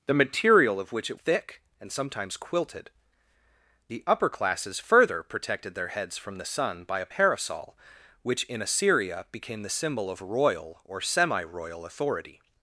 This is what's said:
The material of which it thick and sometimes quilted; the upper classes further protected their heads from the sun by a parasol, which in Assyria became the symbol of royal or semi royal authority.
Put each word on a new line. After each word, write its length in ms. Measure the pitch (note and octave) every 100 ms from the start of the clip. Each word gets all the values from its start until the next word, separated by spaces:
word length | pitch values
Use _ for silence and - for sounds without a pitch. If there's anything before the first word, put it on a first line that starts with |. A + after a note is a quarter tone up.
| -
The 60 |
material 640 | C#3+ C3+ - A3 G#3+ B2 G2
of 120 | F#2+
which 180 | A#2 -
it 100 |
thick 480 | A#2 - F3 - - _ _
and 100 | G2+
sometimes 460 | - C#3 A#2 F#2+ -
quilted; 520 | - F3 D#3 - - _ _ _ _ _ _ _ _ _ _
the 140 | A#2 -
upper 220 | A3 E3+
classes 500 | - G2 F2+ G2+ -
further 420 | - A#3 A#3+ F2
protected 520 | - G#2 - G#2 G2
their 140 | F2+ F2+
heads 280 | G#2+ F#2+ -
from 220 | - F#2+
the 80 | -
sun 400 | - B2+ F2 F2
by 160 | F#2+
a 100 | F#2
parasol, 680 | - G3 C3 - D#2+ - _ - - - _
which 220 | A#2+ B2
in 180 | - A#2+
Assyria 640 | G2 - G3 D#3 F#2 F2 -
became 320 | A2+ - A2
the 60 | G2+
symbol 420 | - D#3+ B2+ F#2+
of 100 | F#2
royal 600 | F#2+ A#2 C#3+ E2+ D#2+ E2
or 160 | - F#2+
semi 420 | - F3 F3 G2+
royal 440 | E2 F2 E2 E2+ E2
authority. 520 | - C#3+ F#2 D#2+ D#2 _ _